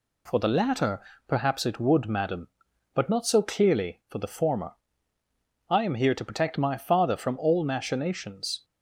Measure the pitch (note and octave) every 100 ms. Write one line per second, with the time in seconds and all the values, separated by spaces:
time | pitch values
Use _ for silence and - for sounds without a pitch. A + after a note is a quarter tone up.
0 | _ _ - A#2+ G#2+ C3+ B3 C4 A#2+ F#2+
1 | - - - B2+ C3+ - B2+ - A#2+ D#3
2 | G#2+ G#2 G2 F2+ E2+ _ _ _ _ -
3 | - A#3 - A3+ G#3 - G3+ B2+ F2+ -
4 | _ A2+ - - D#3+ B2 - _ _ _
5 | _ _ _ _ _ _ _ F#3 A3 A#2+
6 | C3 B2+ - G#2+ D#3+ D#3 C#3 C3 - F3
7 | E3+ G#2 - C3 D#3 F3 D3+ C3 - C3
8 | E3 F#3 - F#2+ - - _ _